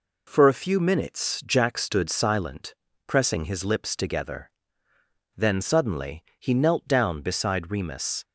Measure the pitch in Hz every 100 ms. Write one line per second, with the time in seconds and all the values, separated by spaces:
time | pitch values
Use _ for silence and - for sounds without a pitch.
0 | _ _ _ - 139 131 180 190 170 185
1 | 85 - - - - 127 120 - - 101
2 | 85 - 110 107 78 71 - - _ _
3 | - 139 127 95 80 92 95 110 - -
4 | 90 80 73 69 - _ _ _ _ _
5 | _ _ _ - 110 95 - 160 131 76
6 | 69 76 _ _ - 123 151 170 - 131
7 | 104 78 78 - 104 92 85 101 85 65
8 | - - -